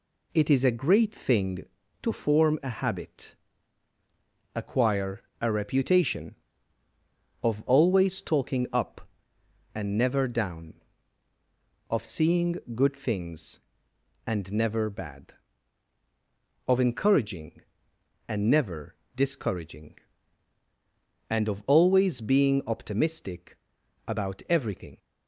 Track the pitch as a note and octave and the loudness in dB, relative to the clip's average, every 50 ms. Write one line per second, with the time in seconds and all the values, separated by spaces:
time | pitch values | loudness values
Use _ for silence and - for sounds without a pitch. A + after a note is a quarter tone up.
0 | _ _ _ _ _ _ _ D#3+ D3 - D3 B2+ B2+ C3 A#2 A#2 C3+ D3 F#3+ A3+ | _ _ _ _ _ _ _ 0 4 4 4 4 4 2 2 0 2 4 4 4
1 | A#3 G#3 - - - - B2 G#2 F#2+ F#2+ F#2 F2+ - _ _ _ _ _ _ _ | 4 0 -4 -6 0 2 2 2 2 0 -4 -6 -8 _ _ _ _ _ _ _
2 | - A#2+ G#2+ - - D3+ D3 D#3 D#3+ D#3 D3+ - - C3 A#2 - C3+ B2 G#2 F2+ | -4 -4 -4 -2 0 2 4 4 4 4 2 0 -4 -6 -6 -2 -2 -2 -2 -4
3 | D2+ _ _ - - - _ _ _ _ _ _ _ _ _ _ _ _ _ _ | -8 _ _ -20 -20 -20 _ _ _ _ _ _ _ _ _ _ _ _ _ _
4 | _ _ _ _ _ _ _ _ _ _ _ A#2 - - - C3 A#2+ A2 G#2 G2 | _ _ _ _ _ _ _ _ _ _ _ -8 -8 -4 0 2 2 2 2 0
5 | G2 G2 G2 G2 _ _ _ _ - A#2 G#2+ G#2 G#2 - - C3+ C3 - F3+ F#3 | -2 -4 -6 -10 _ _ _ _ -2 0 0 -2 -2 0 -2 -2 2 2 2 2
6 | D#3 - - D#2 D#2+ E2+ - _ _ _ _ _ _ _ _ _ _ _ _ _ | 2 0 -4 -6 -8 -12 -14 _ _ _ _ _ _ _ _ _ _ _ _ _
7 | _ _ _ _ _ _ _ _ - A#2 G#2+ G#2+ - - B2+ C#3+ E3 F#3 F#3 F#3+ | _ _ _ _ _ _ _ _ -2 -2 -2 -2 0 4 4 6 6 6 4 4
8 | F#3+ F#3+ - - - - D#3+ C#3+ B2+ - C#3 B2+ B2 - - B2 - - _ - | 2 2 0 -6 -2 0 0 0 0 0 -2 -2 -2 0 0 -2 -2 -2 _ -20
9 | - - _ _ _ _ _ _ _ _ _ _ _ _ _ G#2+ G#2 G2+ G2+ G#2+ | -20 -20 _ _ _ _ _ _ _ _ _ _ _ _ _ -6 -4 -2 0 2
10 | B2 B2+ C3 C#3 C3+ C3 A2+ A#2 G#2 F#2 E2+ E2 E2 D#2+ - _ _ _ _ _ | 0 2 2 0 -2 0 0 -2 -2 -2 -4 -10 -14 -16 -18 _ _ _ _ _
11 | _ _ _ _ _ _ _ _ _ _ _ _ _ _ _ _ _ _ A#2+ A2 | _ _ _ _ _ _ _ _ _ _ _ _ _ _ _ _ _ _ -4 -4
12 | - - - - D#3 E3 F3 F3 F3 F3 E3+ - - - A#2 A2 C3+ C#3+ - - | -4 -6 -2 0 0 2 2 2 0 0 -2 -4 -6 -8 0 2 2 2 0 -2
13 | - - A2 F#2 F2 E2+ E2 D#2 - - - - _ _ _ _ _ _ _ _ | -4 -2 -2 -2 -4 -8 -8 -8 -8 -10 -10 -12 _ _ _ _ _ _ _ _
14 | _ _ _ _ _ - A2 G#2 F#2 F2+ G2+ G#2+ A2+ A2 G#2+ A2+ A2 G#2+ G#2 G2 | _ _ _ _ _ -4 -2 -2 -2 -2 -2 0 0 0 0 -2 -2 -2 -4 -8
15 | F2 D2+ C#2 C#2+ C#2 - - _ _ _ _ _ _ _ _ _ _ _ _ _ | -10 -10 -12 -16 -20 -20 -20 _ _ _ _ _ _ _ _ _ _ _ _ _
16 | _ _ _ _ _ _ _ _ _ _ _ _ _ - B2+ B2 B2+ B2 A#2 - | _ _ _ _ _ _ _ _ _ _ _ _ _ 0 2 2 2 0 0 0
17 | - G#3 G#3 D3+ A2 - G2+ E2 D#2 C#2+ _ - _ _ _ _ _ _ _ _ | 2 2 2 2 2 -2 -8 -10 -12 -14 _ -20 _ _ _ _ _ _ _ _
18 | _ _ _ _ _ - A2 G#2 G#2 A2 C#3 D#3 B2+ G2+ E2+ D#2 C#2+ - _ _ | _ _ _ _ _ -4 -2 0 2 4 2 2 2 -2 -8 -10 -10 -14 _ _
19 | _ _ _ B2 C3+ C3+ - - - A#2 G2 F2 E2 - - D2+ D#2 D2+ - - | _ _ _ -2 -2 -2 -2 -4 -4 -4 -4 -4 -6 -10 -14 -16 -16 -16 -20 -20
20 | _ _ _ _ _ _ _ _ _ _ _ _ _ _ _ _ _ _ _ _ | _ _ _ _ _ _ _ _ _ _ _ _ _ _ _ _ _ _ _ _
21 | _ _ _ _ _ _ A2+ A2+ G#2+ G#2+ G2+ G2+ - - C#3+ D#3+ F3 F#3 F#3+ F#3+ | _ _ _ _ _ _ -2 0 0 0 -2 -4 0 4 4 6 6 6 4 2
22 | G3 F#3+ C#3 A#2 A2+ G#2 C3 C#3 C#3 C#3 C#3 C#3 - A2+ A2+ - - - G2+ G#2 | 2 2 -2 -4 -2 0 2 2 4 2 2 0 0 -2 -6 -6 -4 -4 -2 0
23 | D3+ D#3+ - - _ G2 F2+ - _ - - _ _ _ _ _ _ _ _ _ | 0 0 -2 -6 _ -8 -8 -8 _ -20 -20 _ _ _ _ _ _ _ _ _
24 | _ - G#2+ G#2+ G2+ G2 F#2+ - - - E3+ D#3+ B2+ A2+ F#2+ - - D2+ C#2+ _ | _ -6 -4 -2 -4 -4 -6 -8 -2 -2 -2 0 0 -2 -6 -6 -10 -16 -16 _
25 | _ _ _ _ _ | _ _ _ _ _